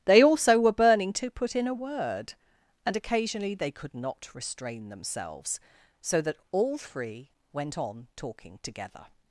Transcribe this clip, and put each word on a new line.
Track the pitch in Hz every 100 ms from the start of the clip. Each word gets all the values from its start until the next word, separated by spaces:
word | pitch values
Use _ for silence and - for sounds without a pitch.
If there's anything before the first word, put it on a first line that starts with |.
They | - 208
also | 285 311 - 233
were | 226
burning | 214 233 220 190
to | 208 254
put | - 247
in | 247 247
a |
word, | 247 262 294 127 98 110 - _ _ _ _
and | -
occasionally | 208 - 226 226 214 202
they | 202 143
could | - 151
not | 123 131 - -
restrain | 123 - - 123 113 107
themselves, | 98 - 117 85 73 - - _ _ _ _
so | - 170
that | 156 - _
all | 185 254 294
three | - 135 117 110 139 _ _
went | 143 147 165
on | 120 117 123
talking | - 127 - 85 92
together. | - 107 95 - - _ _